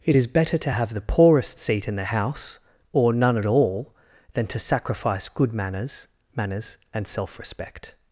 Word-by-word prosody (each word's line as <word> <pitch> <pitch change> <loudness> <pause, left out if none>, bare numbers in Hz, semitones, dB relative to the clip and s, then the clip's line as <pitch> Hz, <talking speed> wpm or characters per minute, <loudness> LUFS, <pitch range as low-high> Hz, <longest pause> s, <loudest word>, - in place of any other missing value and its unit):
It 155 -5 +5
is 125 -3 +5
better 160 +5 +2
to 140 - -2
have 115 -3 -2
the 105 - -4
poorest 155 +5 +5
seat 105 -1 -1
in 105 - -3
the 95 - -4
house 115 +7 -3 0.3
or 120 -1 +4
none 125 0 +3
at 105 -1 -1
all 105 -4 +2 0.4
than - - -1
to - - -4
sacrifice - - 0
good 130 -5 0
manners 100 +4 -6 0.3
manners 100 +2 -5 0.2
and 110 -2 -3
self 95 - -1
respect. - - -10
115 Hz, 175 wpm, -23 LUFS, 105-135 Hz, 0.4 s, It